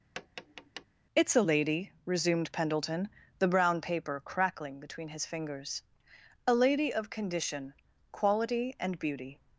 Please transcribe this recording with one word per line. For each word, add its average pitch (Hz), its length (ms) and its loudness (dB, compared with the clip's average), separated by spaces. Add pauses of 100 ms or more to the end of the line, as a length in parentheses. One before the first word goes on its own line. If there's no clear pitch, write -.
(1160)
"It's 330 180 4
a 240 80 8
lady," 156 520 2 (140)
resumed 170 440 2
Pendleton, 160 600 -2 (280)
the 190 100 4
brown 175 340 4
paper 151 380 -4
crackling 151 600 -2
between 156 280 -10
his 156 180 -8
fingers, 147 560 -8 (640)
"a 247 80 4
lady 269 400 2
of 214 160 -4
condition, 165 640 -6 (360)
quality 233 680 0
and 185 180 -4
beauty." 139 400 -6 (200)